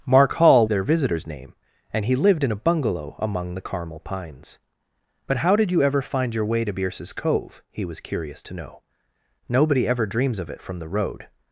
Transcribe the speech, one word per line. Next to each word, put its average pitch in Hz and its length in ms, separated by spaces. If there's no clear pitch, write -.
Mark 131 280
Hall 139 320
their 104 160
visitor's 117 460
name, 67 260
and 107 140
he 127 100
lived 165 260
in 120 100
a 104 40
bungalow 107 640
among 90 340
the 92 80
Carmel 85 380
pines. 82 580
"But 131 100
how 170 180
did 208 140
you 175 140
ever 139 180
find 127 320
your 107 120
way 113 180
to 104 100
Bierce's 92 400
Cove?" - 580
he - 140
was 85 160
curious 80 440
to - 100
know. 87 280
"Nobody 131 360
ever 117 220
dreams 113 320
of 80 100
it 69 120
from 90 180
the 82 80
road." 82 400